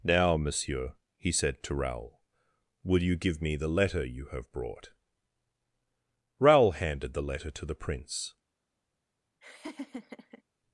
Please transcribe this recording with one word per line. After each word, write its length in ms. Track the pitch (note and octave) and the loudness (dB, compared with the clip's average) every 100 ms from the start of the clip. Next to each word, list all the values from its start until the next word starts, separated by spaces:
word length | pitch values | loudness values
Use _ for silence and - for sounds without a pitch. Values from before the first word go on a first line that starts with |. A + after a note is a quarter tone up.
"Now, 320 | F2 F2 F2+ | 4 4 4
monsieur," 600 | E2 D2 - - C2+ B1+ - _ | 4 0 -2 -4 -6 -6 -10 _
he 160 | _ F2 | _ -2
said 300 | - D2 C2 | 0 0 -4
to 140 | - | -6
Raoul, 480 | C#2 C2+ A#1+ A1 _ _ _ _ _ _ _ | -4 -4 -6 -14 _ _ _ _ _ _ _
"will 200 | F#2 F#2 | 0 2
you 120 | F2+ | 2
give 240 | F2 F#2+ D#2 | 0 -2 -2
me 160 | D#2+ | -4
the 120 | D2+ D#2 | -2 -2
letter 360 | E2 G2 F2 | 2 0 0
you 260 | C2 B1+ C#2 | -6 -8 -10
have 220 | C2 A#1+ | -12 -10
brought?" 420 | B1+ A#1+ - - _ _ _ _ _ _ _ _ _ _ _ _ _ _ _ | -8 -8 -10 -18 _ _ _ _ _ _ _ _ _ _ _ _ _ _ _
Raoul 320 | C3+ D3+ A2 | 8 8 6
handed 420 | D#2 E2 C#2 B1+ | 4 -4 -4 -6
the 120 | C#2+ | -6
letter 280 | C#2+ C2+ D#2 | -6 -6 -8
to 140 | - | -10
the 100 | D2+ | -10
prince. 580 | D2+ - C#2+ C2 - - _ _ _ _ _ _ _ _ _ _ _ - - D#4 D4+ C4+ B3 - - _ - _ _ _ | -8 -6 -8 -8 -12 -12 _ _ _ _ _ _ _ _ _ _ _ -20 -16 -16 -12 -12 -12 -14 -20 _ -20 _ _ _